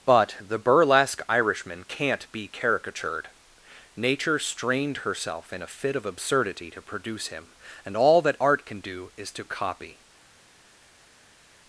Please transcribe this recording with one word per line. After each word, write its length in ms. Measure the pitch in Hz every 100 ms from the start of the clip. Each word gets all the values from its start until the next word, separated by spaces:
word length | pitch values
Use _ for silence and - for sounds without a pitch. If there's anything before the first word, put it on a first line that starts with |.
But 320 | - 123 104 -
the 200 | 101 107
burlesque 640 | 123 143 156 135 - - -
Irishman 580 | 117 107 95 98 87 90
can't 440 | - 143 110 -
be 160 | 110 98
caricatured. 840 | - 123 101 - - 82 80 - - _ _ - - - -
Nature 420 | 123 139 - 151
strained 600 | - - 117 127 143 131
herself 540 | 107 95 104 82 -
in 80 | 92
a 60 | 85
'fit 300 | - 139 135
of 100 | 101
absurdity 640 | 87 - 139 101 87 85
to 120 | 92
produce 460 | - 104 113 107 -
him, 260 | 80 80 - - -
and 120 | - 101
all 260 | 139 170
that 140 | 156 -
Art 240 | 135 143
can 160 | - 104
do 320 | 98 92 92 -
is 160 | 98
to 120 | -
copy.' 600 | 104 - 95 85 80 - _ _ _ - _ _ - - _ _ - _ _ _ _ _